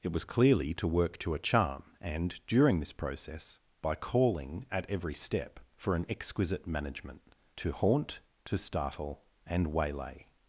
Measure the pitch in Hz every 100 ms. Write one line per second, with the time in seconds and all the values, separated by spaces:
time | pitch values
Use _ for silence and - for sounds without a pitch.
0 | 90 85 - - 131 107 69 85 87 85
1 | 85 - - 73 - 120 80 69 - _
2 | 90 78 87 - - 117 143 87 76 -
3 | 69 69 - 78 - - _ _ 78 76
4 | - 123 127 85 69 87 - 95 87 95
5 | 85 73 - 101 67 - - _ - 87
6 | 87 - - - 87 92 - 78 73 65
7 | 69 65 _ _ _ - 85 - 101 139
8 | 147 - _ _ - 98 - 85 71 -
9 | 73 71 _ _ - 87 80 78 76 71
10 | 67 67 - _